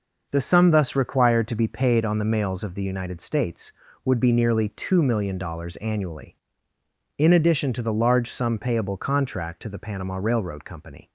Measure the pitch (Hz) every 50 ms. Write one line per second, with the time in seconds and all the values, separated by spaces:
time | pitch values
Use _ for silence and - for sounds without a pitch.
0 | _ _ _ _ _ _ - 143 131 - - 180 180 175 156 156 143 - - 139
1 | 127 - - 135 127 120 117 117 113 - 117 107 117 110 - - 135 127 120 117
2 | 104 107 107 107 107 110 110 110 104 95 95 92 107 98 90 101 98 98 95 95
3 | 92 90 90 85 - - - 151 120 87 - - - - _ _ - - - _
4 | _ 131 131 117 117 123 120 117 117 117 117 110 110 104 _ - - - 190 180
5 | 156 131 117 107 101 98 95 90 90 82 82 82 85 85 85 - 104 110 107 104
6 | 98 87 80 73 64 65 _ _ _ _ _ _ _ _ _ _ _ _ _ _
7 | _ _ _ - 147 165 175 170 147 170 160 - - 135 113 123 110 113 107 107
8 | 113 120 123 127 120 - - - 127 117 117 104 - 123 120 113 104 98 98 -
9 | - - 139 143 139 - - 92 82 85 85 _ - 110 92 95 - 107 101 95
10 | 92 95 92 95 95 110 120 117 95 87 78 73 - - 90 78 - 78 71 73
11 | - _